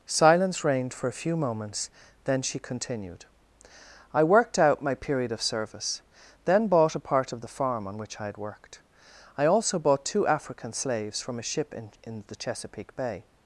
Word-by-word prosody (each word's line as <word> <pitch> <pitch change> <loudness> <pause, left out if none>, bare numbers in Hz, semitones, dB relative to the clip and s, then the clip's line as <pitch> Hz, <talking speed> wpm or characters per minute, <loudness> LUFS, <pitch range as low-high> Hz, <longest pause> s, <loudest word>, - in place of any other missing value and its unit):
Silence 170 +3 +6
reigned 130 -5 +1
for 130 - -4
a 125 - -3
few 165 +4 -3
moments, 110 -8 -3 0.3
then 135 -1 0
she 135 +1 -2
continued, 120 -8 -8 0.9
"I 155 - +5
worked 220 +8 +6
out 150 -6 +6
my 140 -2 -1
period 125 -3 -2
of 115 - -5
service, 110 -2 -2 0.4
then 200 +6 +5
bought 165 -4 +5
a - - -2
part 135 -2 0
of 125 -2 -9
the 115 - -12
farm 120 -5 -3
on 95 +2 -10
which 110 -1 -11
I 105 - -7
had 100 0 -8
worked. 105 -1 -13 0.5
I 145 - +2
also 200 +2 +4
bought 140 -3 +3
two 210 - +1
African 130 -6 -2
slaves 110 -5 -3
from 125 -2 -8
a - - -10
ship 155 +6 -3
in 110 -2 -13
in 110 -2 -12
the - - -13
Chesapeake - - -9
Bay. - - -6
130 Hz, 185 wpm, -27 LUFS, 115-155 Hz, 0.9 s, Silence